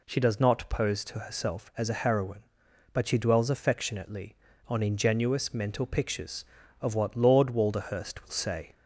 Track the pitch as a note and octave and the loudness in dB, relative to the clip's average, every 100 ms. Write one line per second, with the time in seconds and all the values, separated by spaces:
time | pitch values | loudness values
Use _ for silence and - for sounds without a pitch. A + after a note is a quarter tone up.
0 | - - B2 G#2 B2+ A#2 - - G#2+ G2+ | -2 2 2 6 4 4 -2 0 0 0
1 | - A2 - - G#2+ F2 - - A2+ A2+ | -6 -10 -8 -6 -4 -6 -10 -6 -4 -2
2 | B2+ A2 F#2+ - _ _ _ _ _ C3+ | 0 0 -2 -10 _ _ _ _ _ -4
3 | - B2 A2+ A#2 A#2 C3+ - A#2+ - G#2 | 0 0 4 4 2 0 0 -2 -4 -8
4 | - G2+ G#2 _ _ _ - A#2 G#2+ G#2 | -10 -12 -12 _ _ _ -6 -2 0 2
5 | A2+ A2+ A#2+ C3+ - A#2+ G#2 - B2+ - | 2 2 0 0 -4 -4 -4 -4 -2 -2
6 | - - F2 - - - - _ B2+ A2 | -2 -8 -8 -12 -14 -20 -20 _ -4 -2
7 | G#2 A#2 B2 C3 C3 A#2 G#2 G2+ - F#2+ | -2 4 6 6 4 2 0 0 -6 -8
8 | - - - - - E2 D#2 _ | -8 -14 -10 -6 -4 -6 -10 _